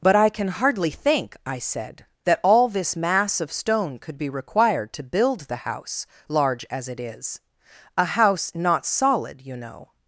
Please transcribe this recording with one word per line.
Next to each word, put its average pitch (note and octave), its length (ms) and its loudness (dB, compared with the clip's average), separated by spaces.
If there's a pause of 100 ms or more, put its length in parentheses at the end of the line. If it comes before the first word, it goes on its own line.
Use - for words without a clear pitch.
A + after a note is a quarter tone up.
"But F#3+ 140 6
I G#3+ 140 6
can G#3 180 -4
hardly F#3+ 420 0
think," A3 560 -2
I C3 140 -6
said, - 460 -8 (200)
"that E3+ 180 2
all A#3 260 6
this G3 260 -4
mass F#3 440 0
of D3+ 120 -4
stone F#3+ 480 -2
could D3 180 -12
be C#3+ 120 -4
required C#3 640 0
to C#3+ 100 -10
build G3+ 380 0
the A#2+ 160 -8
house, - 500 -8 (200)
large C3+ 420 0
as B2+ 180 -6
it B2 120 -10
is. A#2+ 420 -10 (560)
A F3+ 80 2
house G3+ 500 2
not E3+ 300 2
solid, D3 560 0
you C3 160 -12
know." A#2+ 340 -14 (160)